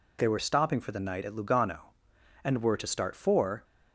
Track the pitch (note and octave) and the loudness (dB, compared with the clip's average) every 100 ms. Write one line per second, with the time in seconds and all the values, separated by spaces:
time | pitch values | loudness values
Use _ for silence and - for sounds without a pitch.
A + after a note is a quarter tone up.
0 | _ - A#2 G#2+ - D3 D#3+ C3 - G#2 | _ 0 2 2 2 2 2 0 -4 -6
1 | F#2+ F#2 G#2 A2 G#2 B2+ G#2+ D#2+ - _ | -4 -6 -6 -8 0 2 2 -4 -14 _
2 | _ _ _ - C3+ B2+ A2+ G#2 - - | _ _ _ -8 -2 2 2 0 -2 -2
3 | F#2+ - - G3 F#2+ G#2+ _ _ _ | -4 -2 2 2 2 -4 _ _ _